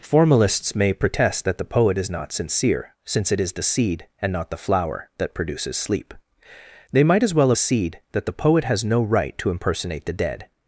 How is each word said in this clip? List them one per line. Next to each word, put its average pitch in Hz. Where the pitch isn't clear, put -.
Formalists 143
may 101
protest -
that 95
the -
poet 107
is 95
not 80
sincere, 82
since -
it 95
is 92
the 85
seed 98
and 98
not 85
the 80
flower 85
that 90
produces 73
sleep. -
They 135
might 175
as 202
well 139
seed 95
that 104
the -
poet 156
has 107
no 110
right 104
to -
impersonate 87
the 82
dead. 85